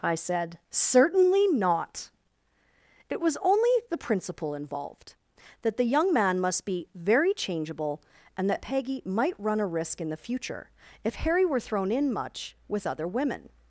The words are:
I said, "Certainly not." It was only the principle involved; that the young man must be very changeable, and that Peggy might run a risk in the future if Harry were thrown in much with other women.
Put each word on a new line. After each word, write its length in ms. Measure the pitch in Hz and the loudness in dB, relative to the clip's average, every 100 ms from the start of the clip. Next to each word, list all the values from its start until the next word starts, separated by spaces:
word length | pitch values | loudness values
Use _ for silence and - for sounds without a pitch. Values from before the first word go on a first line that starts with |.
I 140 | 170 | -2
said, 420 | 165 - 175 170 170 _ | -2 -2 -4 -4 -10 _
"Certainly 760 | 214 - 254 311 381 359 392 403 | -4 4 6 6 6 4 6 4
not." 600 | 269 185 165 151 - - _ _ _ _ _ _ _ _ _ _ | 2 2 0 -2 -12 -18 _ _ _ _ _ _ _ _ _ _
It 120 | 294 | -2
was 160 | 330 285 | 0 0
only 320 | 370 415 480 494 - | 2 4 4 2 0
the 80 | 339 | -8
principle 580 | - 196 - 170 151 | -2 -2 -2 -6 -6
involved; 600 | 147 147 143 143 - - _ _ _ - - | -6 -6 -8 -8 -14 -20 _ _ _ -20 -4
that 160 | 226 214 | -4 0
the 60 | |
young 280 | 240 277 381 | 2 4 4
man 280 | 285 196 185 | 4 4 2
must 260 | 180 175 | 0 -2
be 220 | - 180 - | -4 -6 -6
very 400 | 180 170 240 349 | -6 2 2 2
changeable, 680 | 403 - 170 156 151 151 143 _ - - | -2 -4 -4 -4 -4 -6 -6 _ -20 -14
and 140 | - 190 | -2 0
that 140 | 196 | -2
Peggy 400 | - 269 247 269 | -2 -4 -4 -8
might 340 | - 196 294 339 | -4 -2 -2 -2
run 200 | 208 214 | -2 -2
a 80 | 196 | 0
risk 340 | 165 165 - | -2 -4 -6
in 80 | 160 | -6
the 80 | 156 | -6
future 540 | - 254 - 139 - _ - - | -6 -8 -6 -12 -14 _ -20 -8
if 100 | - | -6
Harry 320 | - 320 349 | -2 0 2
were 140 | 370 262 | 2 0
thrown 320 | - 208 190 | -2 -2 0
in 200 | 247 285 | 0 0
much 440 | 185 123 - - _ - | -2 -6 -10 -14 _ -6
with 200 | 208 170 | -4 -4
other 200 | 131 165 | -4 -4
women. 440 | 214 285 82 69 _ _ | -2 -2 -4 -12 _ _